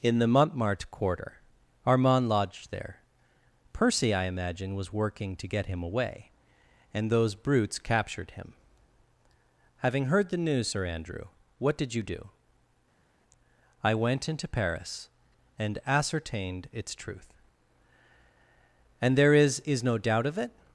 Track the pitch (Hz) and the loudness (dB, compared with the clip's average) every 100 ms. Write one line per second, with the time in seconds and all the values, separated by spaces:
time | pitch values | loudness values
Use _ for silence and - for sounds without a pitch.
0 | 120 117 117 131 156 147 107 98 - - | 4 4 6 6 4 2 -2 -2 -6 -4
1 | 98 87 - - _ _ _ _ - 127 | -2 -2 -8 -16 _ _ _ _ 2 4
2 | 131 131 120 104 98 - - - - - | 6 4 4 2 0 -6 -12 -12 -12 -16
3 | _ _ _ _ _ _ _ - 240 - | _ _ _ _ _ _ _ 0 2 2
4 | 117 95 92 90 90 87 95 98 95 104 | 2 2 0 -2 -6 -6 -6 -6 -4 -2
5 | 107 - 101 92 90 107 95 90 85 110 | -4 -4 -10 -8 -6 -6 -4 -6 -4 -2
6 | 120 - - _ _ _ _ _ _ 107 | -4 -6 -20 _ _ _ _ _ _ -4
7 | 110 117 113 101 143 139 104 - - 113 | 2 2 2 0 0 2 2 -4 0 0
8 | - - 92 - - - _ _ _ _ | 0 -8 -12 -14 -16 -20 _ _ _ _
9 | _ _ _ _ _ _ _ _ 131 135 | _ _ _ _ _ _ _ _ 0 0
10 | 131 196 196 175 165 135 110 101 90 82 | 2 0 0 -2 0 0 0 -2 -4 -4
11 | 80 - - _ _ _ 131 147 135 113 | -8 -12 -14 _ _ _ -2 -2 -4 -4
12 | 104 82 - _ _ _ _ _ _ _ | -6 -10 -12 _ _ _ _ _ _ _
13 | _ _ _ _ _ _ _ _ 104 110 | _ _ _ _ _ _ _ _ 0 2
14 | 117 131 - 156 - - 92 82 - - | 0 -2 -4 -6 -6 -2 -2 -2 -10 -14
15 | - _ _ _ _ - 107 101 - 139 | -16 _ _ _ _ -6 -6 -4 0 0
16 | 143 160 - 110 92 92 - - - - | 0 -6 -6 -6 -6 -8 -10 -12 -10 -12
17 | - 92 - _ _ _ _ _ _ _ | -12 -14 -18 _ _ _ _ _ _ _
18 | _ _ _ _ _ _ _ _ _ _ | _ _ _ _ _ _ _ _ _ _
19 | 123 131 143 147 147 127 - 135 123 117 | 2 6 8 8 6 2 -2 0 2 0
20 | 113 110 131 180 233 - _ | 2 2 0 -4 -6 -10 _